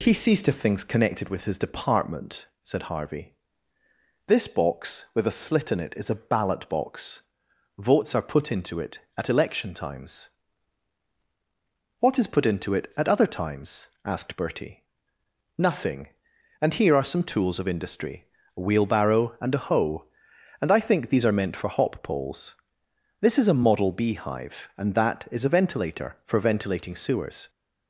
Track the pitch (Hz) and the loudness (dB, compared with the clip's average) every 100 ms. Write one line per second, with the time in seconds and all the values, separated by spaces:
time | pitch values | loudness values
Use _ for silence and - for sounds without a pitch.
0 | - 214 - 104 - 131 110 101 - 120 | 6 4 4 4 2 2 0 0 0 2
1 | 113 - 101 95 - 95 113 - - 107 | 2 0 -6 -6 -4 -4 -4 -4 2 2
2 | - 80 - - - _ - 95 - 80 | 2 -8 -10 -14 -16 _ -8 -8 -6 -6
3 | 76 76 76 _ _ _ _ _ _ _ | -6 -8 -12 _ _ _ _ _ _ _
4 | _ _ - 240 - - 85 - - - | _ _ 2 2 4 2 2 2 -2 -2
5 | - 117 104 - - 156 151 95 82 - | -2 -2 0 2 2 0 0 -4 -4 -6
6 | 101 107 _ 117 98 85 - 78 60 - | -4 -4 _ 0 0 -4 -4 -6 -6 -8
7 | - - _ _ _ _ _ - 104 147 | -8 -8 _ _ _ _ _ -6 4 4
8 | - 120 - 151 143 104 - 85 78 - | 4 -2 2 0 0 -4 -4 -8 -8 -12
9 | _ - 110 127 160 - 101 87 78 67 | _ -8 -2 0 0 -4 -8 -10 -10 -10
10 | 69 - - _ _ _ _ _ _ _ | -8 -8 -10 _ _ _ _ _ _ _
11 | _ _ _ _ _ _ _ _ _ _ | _ _ _ _ _ _ _ _ _ _
12 | 247 262 202 - 123 101 - 98 - - | 2 2 2 2 2 0 0 -2 -2 -4
13 | 156 202 208 - 80 69 - - - _ | 0 2 2 0 -6 -6 -6 -6 -6 _
14 | 101 95 - - 82 - - - _ _ | -6 -4 -4 -4 -6 -6 -14 -16 _ _
15 | _ _ _ _ _ - 180 147 95 67 | _ _ _ _ _ 0 0 0 -6 -6
16 | 71 _ _ _ _ _ 156 - 208 143 | -14 _ _ _ _ _ -2 4 4 4
17 | 127 175 170 110 92 85 92 87 87 - | 4 -2 0 0 0 0 -2 -4 -6 -6
18 | 76 69 _ _ _ - 92 104 101 107 | -10 -10 _ _ _ -6 2 2 4 4
19 | 104 110 120 - 120 135 - 151 78 78 | 4 4 0 -4 -4 -4 0 0 0 -4
20 | - _ _ _ - - 147 214 - 185 | -12 _ _ _ -20 -6 2 2 4 0
21 | 117 131 120 101 95 - 101 - - - | 2 2 4 2 -2 -4 -4 0 -2 -2
22 | - 71 67 67 - - _ _ _ _ | -6 -6 -4 -8 -8 -14 _ _ _ _
23 | _ _ 220 - 208 139 120 101 95 87 | _ _ 2 4 4 4 4 4 2 0
24 | 117 107 - 65 65 - - - 101 98 | -2 -2 -8 -8 -10 -14 -18 -4 0 2
25 | 107 - - 120 135 175 190 123 85 - | 0 -2 -8 -4 2 2 2 -2 -4 -6
26 | 65 - - 113 110 107 101 90 - 87 | -12 -12 -2 2 2 0 -2 -4 -4 -4
27 | - 120 76 - - _ _ _ | -2 -2 -4 -10 -14 _ _ _